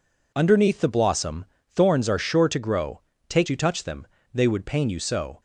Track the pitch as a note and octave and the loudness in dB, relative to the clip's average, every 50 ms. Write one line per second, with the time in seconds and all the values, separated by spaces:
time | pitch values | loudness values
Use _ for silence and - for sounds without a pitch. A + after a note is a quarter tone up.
0 | _ _ _ _ _ _ _ C#3 D#3+ E3+ G#3+ G#3 G#3 G3 - - - C3+ A2 A#2 | _ _ _ _ _ _ _ 0 4 4 6 6 6 2 2 0 -2 0 2 2
1 | A2+ G#2 E2+ - - E2 D2+ E2+ F#2 _ _ _ _ _ _ - F3+ G3 E3 C3+ | 2 2 0 -2 -4 -6 -8 -8 -12 _ _ _ _ _ _ 2 2 4 4 2
2 | A2 A2+ G2+ F#2 - - - E3 E3 D#3 - C#3+ A2 A2 G#2+ F2+ D#2 C#2+ - - | 0 0 -2 -2 -2 0 2 2 2 2 0 -4 -4 -2 -2 -2 -2 -4 -8 -14
3 | _ _ _ _ _ _ - E3 F3 D#3+ C3+ - D3+ E3+ F3 - - - D#2 C#2+ | _ _ _ _ _ _ 0 0 0 0 -2 -2 -2 -2 -2 -4 -10 -10 -10 -10
4 | - _ _ _ _ _ - B2 B2 A#2+ G#2+ G2 F#2+ - - D3 D3 A#2 F#2 E2 | -14 _ _ _ _ _ -2 0 2 2 2 -2 -4 -4 -4 -2 -2 -2 -4 -4
5 | - - A#2+ G2 D#2 C2+ C2 - | -6 -4 -4 -4 -4 -6 -10 -16